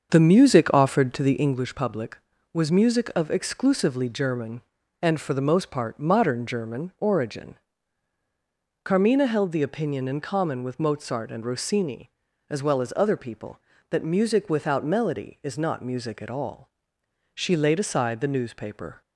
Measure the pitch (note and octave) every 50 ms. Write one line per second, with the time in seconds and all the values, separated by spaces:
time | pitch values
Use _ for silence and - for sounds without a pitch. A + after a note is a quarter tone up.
0 | _ _ - E3 D#3+ D#3+ F#3 A#3 C#4+ C4 - F3 D3 - - C#3 C#3 C3+ - D3
1 | C#3 B2+ - - C#3 C#3 C3 - D3 C#3+ C3 B2 B2+ - - - C#3 A#2 G#2+ G#2+
2 | A2+ A#2 - - _ _ _ _ _ _ - E3 E3 D3 E3+ F#3+ A3 A#3+ A3+ A#3+
3 | A#3 - - - D#3+ - - - - - - - - C4+ C#4 - - D#3 B2 B2
4 | B2+ A#2+ A2 - C#3 C3 B2+ B2 A2+ A2+ A#2 B2 _ _ _ _ _ _ _ _
5 | - E3 D#3+ C#3 - - C#3+ C3+ C3+ C#3+ D#3+ F#3+ - - - B2+ A#2+ A2 - -
6 | D3 D#3+ F#3+ A#3 A#3 D#3+ B2 A#2 A#2+ A2 B2+ A#2 A2+ A2+ A#2 B2 E3 F#3 _ _
7 | - G#3+ G3+ E3 B2 G#2 - - - - - _ _ _ _ _ _ _ _ _
8 | _ _ _ _ _ _ _ _ _ _ _ _ _ _ _ _ _ - G3 F#3
9 | G3 A3+ C4 C#4 C#4+ B3 A3 G#3+ G3+ F3+ D#3+ D#3+ C#3+ B2+ - D#3 D#3 D3 C#3+ C3+
10 | C3 C3 C3+ D3 - - G3 G3 F#3 D#3+ C3+ B2 B2 B2+ A#2+ - D#3 D3+ D3 D3
11 | - - C3+ A#2 A2 - A#2+ A2+ A2 A#2+ B2+ B2 - - G#3 G#3 F#3 D3+ A#2 -
12 | - _ _ _ _ _ _ _ _ _ D3 C#3 C3+ D3+ C#3+ C3 B2 A#2+ - -
13 | G3 G#3 F3+ - - B2 G#2+ _ - - - _ _ _ _ _ _ _ - D#3
14 | - D#3+ E3+ G3 A3+ A3 A3+ G3+ G3 - D#3 D3 - D3+ C#3+ B2+ G#2+ D3 F#3 A3+
15 | A#3+ F#3 C#3+ - - - - _ - C#3+ - D3+ D#3 D#3+ B2+ - - B2 B2+ B2
16 | A#2 A#2 G#2 - G#2+ G#2+ A#2 C#3+ C3+ A2 - - - _ _ _ _ _ _ _
17 | _ _ _ _ _ _ _ - - - F3+ D#3 D3 D3+ D#3+ E3 - - - D3+
18 | B2 A#2 A#2 A2 C#3+ C#3 C#3 C3 A#2+ A2+ - - - G#2 G2+ - F2+ D#2+ - -
19 | _ _ _